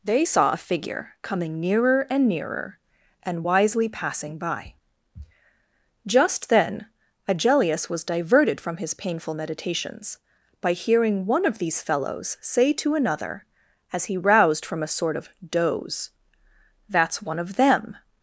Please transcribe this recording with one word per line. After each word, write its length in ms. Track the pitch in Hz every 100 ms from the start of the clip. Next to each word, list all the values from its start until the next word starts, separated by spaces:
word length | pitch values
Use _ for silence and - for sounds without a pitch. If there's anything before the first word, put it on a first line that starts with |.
They 220 | 196 240
saw 300 | 330 175 139
a 60 | -
figure 560 | - 170 - - - _
coming 360 | - 190 165 160
nearer 480 | 175 208 254 262 269
and 180 | 269 254
nearer 500 | 170 - - - - _ _ _ _
and 220 | - 170
wisely 460 | 170 185 208 226 226
passing 500 | 220 151 - 151 151
by. 360 | 170 120 - _ _ _ _ - - _ _ _ _ _ _ _ 196
Just 420 | 240 349 - -
then 380 | 220 147 - - _ _ _ -
Agellius 600 | 175 233 285 175 156 -
was 160 | 170
diverted 560 | - 170 165 254 285 -
from 180 | 175 170
his 160 | 208
painful 400 | - 196 165 -
meditations 840 | 156 156 156 180 170 - - - - _ _ _ _
by 120 | 175
hearing 540 | 175 - 233 226 202 190
one 200 | 294 381
of 120 | -
these 220 | 165 -
fellows 560 | - 147 - - - -
say 320 | - - 269
to 200 | 294 294
another, 520 | 302 220 151 92 - _ _ _ _ _
as 140 | 180 -
he 120 | 185
roused 480 | 185 220 170 156 -
from 160 | 165
a 60 | 151
sort 280 | - 165 147
of 140 | - _ 165
doze, 640 | 170 170 98 - - - _ _ _ _ _ _ _ _
"That's 340 | 185 165 -
one 160 | 185 165
of 180 | 175 196
them. 400 | 269 175 - - _ _